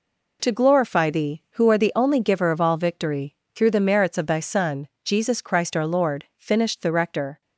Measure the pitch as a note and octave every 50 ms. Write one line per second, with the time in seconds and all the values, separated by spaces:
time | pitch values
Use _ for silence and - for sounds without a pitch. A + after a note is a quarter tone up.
0 | _ _ _ _ _ _ _ _ - B3 G#3 A#3+ B3 C4+ C#4 C#4 A#3+ - - F3
1 | D#3+ D#3 D3+ D#3+ D3+ C#3+ D3 - _ _ _ - A3+ A3+ G#3+ G#3 G#3+ G3+ - -
2 | B3 C#4 D4 C4+ G#3 - G3 F3+ F#3 E3+ D#3+ D#3 E3+ E3 E3 D#3+ F3 E3+ E3+ _
3 | - D#3 D3 C#3 C#3 D3 _ _ _ _ _ - A3 A#3 A3 G#3 G3+ F#3+ G3+ G#3
4 | G3 E3+ - F#3 D#3+ D#3 D#3+ D#3+ D#3 - - G#3 F3+ D#3+ C#3+ C#3 C#3+ _ _ _
5 | _ - G3+ G#3+ A3+ B3+ A#3+ - _ - G3 F3 F3 - - E3 D#3 D#3+ E3+ F3+
6 | F3 D#3 D3 D3 - _ _ _ _ - G#3+ A3 A3+ A3 - _ - E3+ D#3+ E3+
7 | E3+ - - D#3 C#3+ C3+ D3+ _ _ _ _